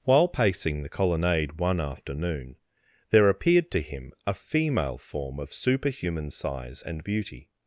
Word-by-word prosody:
While 140 Hz, +7 st, +6 dB
pacing 95 Hz, -, +1 dB
the 70 Hz, -, -8 dB
colonnade 85 Hz, -4 st, 0 dB
one 90 Hz, 0 st, +1 dB
afternoon, 70 Hz, -1 st, -5 dB, 0.6 s
there 105 Hz, -2 st, +8 dB
appeared 170 Hz, -, +4 dB
to -, -, +1 dB
him 70 Hz, -4 st, -10 dB
a -, -, 0 dB
female 135 Hz, -, 0 dB
form 70 Hz, +1 st, -7 dB
of 70 Hz, -, -8 dB
superhuman 125 Hz, -, -1 dB
size 65 Hz, -2 st, -4 dB
and 80 Hz, -2 st, -7 dB
beauty. 100 Hz, -, -5 dB
85 Hz, 140 wpm, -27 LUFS, 70-110 Hz, 0.6 s, there